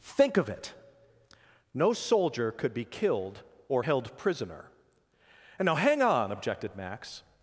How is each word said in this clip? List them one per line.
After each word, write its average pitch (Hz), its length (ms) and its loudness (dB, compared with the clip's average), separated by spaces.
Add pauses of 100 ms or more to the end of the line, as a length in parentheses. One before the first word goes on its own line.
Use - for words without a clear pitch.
Think - 340 4
of 170 140 2
it! - 240 -10 (1000)
No 170 200 2
soldier 160 580 2
could 113 220 -4
be 117 120 -6
killed 101 580 -2 (260)
or 127 140 2
held 127 360 -2
prisoner. 104 540 -4 (880)
And" 190 80 0
"Now 165 80 4
hang 277 260 4
on," 135 320 2
objected 101 440 -6
Max. 98 460 -12 (200)